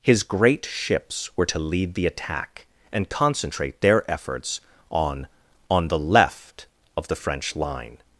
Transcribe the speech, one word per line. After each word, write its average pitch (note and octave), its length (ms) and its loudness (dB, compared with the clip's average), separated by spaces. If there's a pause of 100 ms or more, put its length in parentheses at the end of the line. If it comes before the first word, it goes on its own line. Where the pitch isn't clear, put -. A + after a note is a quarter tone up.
His A#2 200 6
great A#2 420 2
ships - 720 -4
were F2+ 80 4
to - 140 -2
lead F2 360 -2
the F2+ 120 0
attack, - 640 -6 (220)
and G2+ 200 -2
concentrate D#2 720 -2
their G#2 280 4
efforts - 520 -6 (260)
on C#2 400 -2 (420)
on F2 180 2
the D#2 120 0
left D#2+ 680 2 (300)
of - 120 -6
the - 100 -2
French - 400 -6
line. D2+ 400 -6 (240)